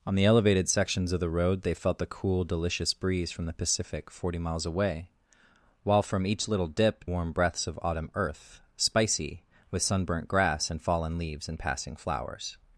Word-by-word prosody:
On 100 Hz, -, -2 dB
the 95 Hz, 0 st, +5 dB
elevated 105 Hz, -5 st, +6 dB
sections 90 Hz, +3 st, +2 dB
of 90 Hz, -, 0 dB
the 90 Hz, -, -1 dB
road 90 Hz, +3 st, +1 dB
they 85 Hz, -2 st, -1 dB
felt -, -, -1 dB
the -, -, -3 dB
cool, 95 Hz, -2 st, -1 dB
delicious 85 Hz, 0 st, 0 dB
breeze 90 Hz, -2 st, -2 dB
from 85 Hz, -, -6 dB
the 80 Hz, -, -6 dB
Pacific 85 Hz, -2 st, -1 dB
forty 85 Hz, -1 st, -5 dB
miles 80 Hz, -1 st, -3 dB
away; 90 Hz, 0 st, -2 dB, 0.7 s
while 105 Hz, 0 st, +5 dB
from 100 Hz, -2 st, -2 dB
each 105 Hz, +1 st, 0 dB
little 105 Hz, -5 st, +1 dB
dip 105 Hz, +7 st, +1 dB
warm 90 Hz, -2 st, -3 dB
breaths 90 Hz, +2 st, +1 dB
of -, -, -7 dB
autumn 80 Hz, -2 st, -3 dB
earth, -, -, -5 dB, 0.2 s
spicy 110 Hz, -2 st, +2 dB, 0.3 s
with -, -, -2 dB
sunburnt 90 Hz, -4 st, +1 dB
grass 95 Hz, -5 st, +3 dB
and 80 Hz, -2 st, -6 dB
fallen 85 Hz, -1 st, -1 dB
leaves 80 Hz, -2 st, -6 dB
and 80 Hz, -, -7 dB
passing -, -, -4 dB
flowers. -, -, -6 dB
90 Hz, 185 wpm, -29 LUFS, 85-95 Hz, 0.7 s, elevated